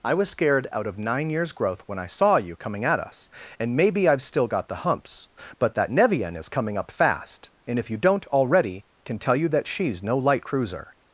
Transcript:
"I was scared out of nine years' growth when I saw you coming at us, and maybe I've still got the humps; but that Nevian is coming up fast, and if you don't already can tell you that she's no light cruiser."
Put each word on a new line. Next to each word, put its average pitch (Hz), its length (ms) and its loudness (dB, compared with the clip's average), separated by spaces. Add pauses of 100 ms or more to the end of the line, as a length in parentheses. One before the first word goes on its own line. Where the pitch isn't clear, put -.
"I 131 120 2
was 190 160 0
scared 139 420 2
out 107 160 -4
of 98 100 -6
nine 120 320 -2
years' 160 220 -2
growth 95 360 -2
when 98 120 -8
I 90 80 -8
saw 196 300 4
you 87 180 -2
coming 104 300 -6
at 147 160 0
us, - 280 -14 (300)
and 120 160 -2
maybe 185 320 4
I've 143 160 4
still 127 240 0
got 101 220 -4
the 92 180 -6
humps; - 400 -4 (320)
but 113 160 2
that 95 160 2
Nevian 127 480 2
is 80 120 -10
coming 107 280 -2
up 92 140 -6
fast, - 580 -2 (180)
and 120 120 -2
if 117 100 -6
you 110 80 -4
don't 190 300 2
already 135 580 2 (220)
can 113 100 -4
tell 127 180 2
you 156 140 0
that 151 180 0
she's 107 360 -4
no 120 160 0
light 135 260 2
cruiser." 98 520 -4 (180)